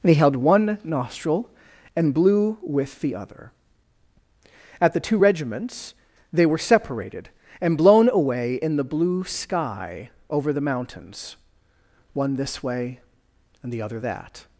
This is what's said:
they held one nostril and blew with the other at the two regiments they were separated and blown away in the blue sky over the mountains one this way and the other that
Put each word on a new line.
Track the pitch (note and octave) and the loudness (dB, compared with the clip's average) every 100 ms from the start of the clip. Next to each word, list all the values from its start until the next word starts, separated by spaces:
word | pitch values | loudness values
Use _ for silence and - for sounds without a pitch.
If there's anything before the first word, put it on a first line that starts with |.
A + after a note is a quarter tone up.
they | F3 | 6
held | D3+ D3 | 6 6
one | C3+ C#3 G3 G#3+ G#3+ | 4 4 4 2 -4
nostril | D#3+ D3 A#2+ - E3 E3+ A#3+ _ _ _ _ | -4 -6 -6 -6 -2 -2 -4 _ _ _ _
and | - D#3+ | -2 0
blew | C#3 F#3 G#3 G#3 A3 | 4 4 4 0 -4
with | F4 C#3 C3+ - | -4 -4 -4 -6
the | D3 | -6
other | G2 F#2+ - - _ _ _ _ _ _ _ _ _ _ _ - - | -6 -12 -16 -20 _ _ _ _ _ _ _ _ _ _ _ -20 0
at | E3+ | 0
the | E3 | 0
two | - A3 | -2 4
regiments | G3+ F3 C3 A2 A#3+ - - _ _ _ _ | 4 2 -4 -8 -10 -12 -18 _ _ _ _
they | E3 E3 | 2 2
were | D#3 | 2
separated | - A3+ - A#2 G2 F2+ - _ _ - | 2 2 2 -10 -8 -12 -16 _ _ -4
and | F3 D#3 | -2 6
blown | F3 A3 A#3 | 8 8 6
away | A3 C#3 B2 A#2+ B2+ | 2 0 -2 -2 -2
in | D#3+ D3 | -2 -2
the | |
blue | C3+ D#3 F3 F3+ | -2 -2 -2 -2
sky | F#3 - - F3+ C#3 G2+ F2 F2 A2 _ _ | -6 -12 -6 -4 -4 -8 -10 -12 -14 _ _
over | C#3+ C#3+ | -2 -2
the | C#3+ | -2
mountains | C#3+ B2+ B2 - F#2 G#2 - - _ _ _ _ _ _ _ | -2 -4 -6 -14 -18 -18 -18 -20 _ _ _ _ _ _ _
one | C#3+ C#3 C3+ | -6 -4 -4
this | C#3 - | -6 -6
way | C3 B2 B2 B2+ _ _ _ _ _ _ | -6 -4 -6 -10 _ _ _ _ _ _
and | B2 | -10
the | A#2 | -8
other | G#2+ A2+ | -8 -8
that | A#2+ F#2+ F2 - - | -8 -8 -12 -20 -20